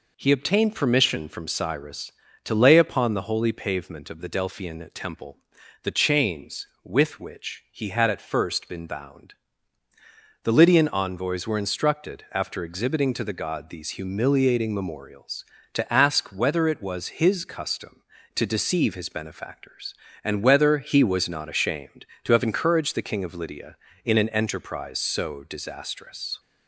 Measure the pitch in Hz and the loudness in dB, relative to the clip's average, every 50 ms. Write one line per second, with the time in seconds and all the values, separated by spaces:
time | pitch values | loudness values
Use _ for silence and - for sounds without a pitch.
0 | _ _ _ _ - 135 143 131 - - 190 214 226 214 214 - 143 123 120 131 | _ _ _ _ 2 2 2 2 2 0 2 4 4 2 2 0 2 4 4 4
1 | - - - 85 78 78 - 87 82 78 - - 90 82 80 71 71 73 71 - | 4 2 0 -6 -6 -8 -10 -10 -8 -8 -4 -4 -2 -4 -4 -6 -8 -12 -12 -12
2 | - - _ _ _ _ _ _ _ - 113 107 120 135 160 165 160 - - 135 | -14 -14 _ _ _ _ _ _ _ -2 2 6 8 10 10 8 8 4 0 0
3 | 123 117 107 98 92 - 110 110 117 117 110 - - 107 95 92 85 - 87 73 | 0 0 0 -2 -2 -2 -2 0 0 0 -2 -2 -4 -2 -2 -4 -4 -6 -14 -12
4 | 76 - 82 80 87 85 - 95 95 92 - - 95 85 80 80 82 - _ - | -10 -12 -12 -10 -10 -4 -2 -2 -2 -2 -4 -8 -8 -8 -8 -8 -12 -12 _ -8
5 | - 92 82 _ 73 71 - _ _ _ _ _ - - - _ _ - - - | -8 -8 -8 _ -12 -16 -16 _ _ _ _ _ -20 -20 -20 _ _ -4 -2 0
6 | - - 147 151 131 101 85 71 69 - - - - _ _ _ _ - 92 127 | 0 2 2 2 2 0 -2 -6 -10 -14 -14 -14 -16 _ _ _ _ -2 2 2
7 | 156 156 - - 90 80 76 - - - - - _ _ _ - 113 98 95 113 | 2 2 -2 -12 -14 -14 -14 -12 -12 -12 -12 -14 _ _ _ -8 -8 -4 0 2
8 | 117 110 101 - - - - 127 101 87 - - - _ 90 85 85 80 78 71 | 2 2 0 -4 -6 -2 0 0 0 0 -4 -8 -8 _ -8 -8 -6 -8 -8 -10
9 | 71 71 71 73 - - - _ _ _ _ _ _ _ _ _ _ _ _ _ | -10 -14 -20 -20 -20 -20 -20 _ _ _ _ _ _ _ _ _ _ _ _ _
10 | _ - _ - _ _ _ _ _ - 113 135 170 180 180 165 156 147 - 98 | _ -20 _ -20 _ _ _ _ _ 4 8 8 8 10 10 6 6 4 2 0
11 | 95 92 92 87 92 92 92 90 - 113 110 107 101 - - - - 151 143 - | -2 -2 -4 -4 -2 -2 -2 -2 -2 -2 -2 -2 -2 -4 -4 0 0 0 0 0
12 | - - 69 - - _ - 98 95 - - 98 85 85 85 95 110 135 151 147 | -8 -12 -12 -12 -16 _ -4 -4 -4 -4 -4 -8 -8 -8 -6 -4 -4 -2 0 0
13 | 143 135 120 - 110 101 95 90 87 78 80 76 73 80 87 80 78 - - - | 0 0 0 -2 -4 -6 -4 -6 -6 -6 -6 -8 -8 -12 -14 -12 -10 -12 -10 -8
14 | 95 95 95 101 117 139 143 135 135 127 123 117 113 110 104 101 95 90 78 71 | -6 -4 -2 0 2 2 4 4 4 2 2 2 0 -2 -2 -2 -2 -4 -6 -8
15 | 69 67 69 69 _ - - - - _ _ - _ _ _ - 113 - 117 123 | -12 -16 -18 -20 _ -14 -14 -14 -14 _ _ -20 _ _ _ -6 -2 2 4 4
16 | 139 143 - - - - 101 95 113 139 156 170 160 160 151 - 101 95 90 90 | 4 4 2 -2 -4 -4 -2 0 0 2 2 2 0 0 -2 -2 -4 -6 -6 -6
17 | - - - - 160 180 202 175 - - - - - - - - - - - _ | -6 -10 -2 2 2 2 2 0 -8 -10 -10 -10 -8 -8 -8 -10 -10 -18 -20 _
18 | _ _ _ - _ _ _ - 120 101 113 104 - - - 175 147 110 - 95 | _ _ _ -20 _ _ _ -2 -2 0 0 -2 -2 0 2 2 2 2 0 -4
19 | 87 - _ 82 78 78 - - - - - _ - - - - - - - _ | -10 -8 _ -8 -10 -10 -12 -12 -12 -14 -14 _ -20 -20 -20 -16 -16 -16 -16 _
20 | - - - - _ 107 107 101 101 123 139 143 151 147 151 143 120 - - 143 | -20 -20 -20 -8 _ -4 -2 2 4 4 6 6 6 4 2 0 -2 2 4 4
21 | 135 101 92 92 - - 85 78 76 78 80 - - 92 80 73 69 - _ - | 6 6 4 0 0 -2 -6 -8 -8 -6 -4 -2 -2 -2 -4 -6 -10 -16 _ -20
22 | - _ - _ _ - 117 113 117 113 104 - - 165 170 165 151 - - - | -20 _ -20 _ _ 4 4 4 4 0 -2 0 0 2 2 2 0 -2 -6 -6
23 | - - 117 101 95 85 87 87 85 78 78 71 73 76 - _ _ _ _ _ | -6 -4 -4 -4 -4 -6 -6 -8 -8 -8 -8 -12 -14 -18 -20 _ _ _ _ _
24 | _ - 113 110 104 113 - 107 110 107 - 90 - - 82 76 73 69 65 - | _ 2 4 4 4 2 0 -2 -2 -2 -4 -8 -6 -6 -6 -6 -6 -6 -8 -6
25 | - - - - 90 78 73 71 71 76 78 73 - 78 71 71 73 - - - | -6 -4 -4 -4 -4 -4 -6 -10 -12 _ -12 -10 -10 -10 -10 -10 -10 -10 -12 -12
26 | - - - - - - - - _ _ _ _ _ | -14 -18 -16 -14 -12 -12 -12 -14 _ _ _ _ _